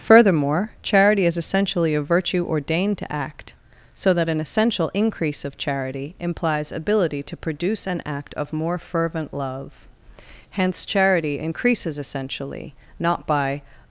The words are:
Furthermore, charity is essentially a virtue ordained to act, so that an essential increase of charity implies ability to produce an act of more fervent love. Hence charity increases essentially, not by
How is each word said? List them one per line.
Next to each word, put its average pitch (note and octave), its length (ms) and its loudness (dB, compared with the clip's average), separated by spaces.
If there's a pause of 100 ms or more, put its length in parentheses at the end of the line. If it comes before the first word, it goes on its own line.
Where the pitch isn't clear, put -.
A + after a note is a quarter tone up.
Furthermore, F#3 680 4 (100)
charity G3+ 460 4
is E3 100 0
essentially E3+ 560 0
a D3+ 80 2
virtue F3 480 0
ordained E3 480 0
to - 140 -10
act, D3 420 -8 (400)
so - 200 2
that E3 160 2
an D#3 120 0
essential G#3 540 2
increase F#3 500 0
of C#3+ 140 -8
charity C#3 600 -4
implies D#3+ 520 -2
ability D#3+ 500 0
to - 160 -8
produce F3 480 -2
an F3+ 180 -2
act D3 300 -6
of - 180 -4
more E3 280 -2
fervent E3 520 -2
love. C#3 400 -6 (800)
Hence F#3 340 0
charity F3 540 2
increases D#3+ 600 0
essentially, C#3 760 -6 (260)
not E3+ 280 0
by C#3+ 340 0 (300)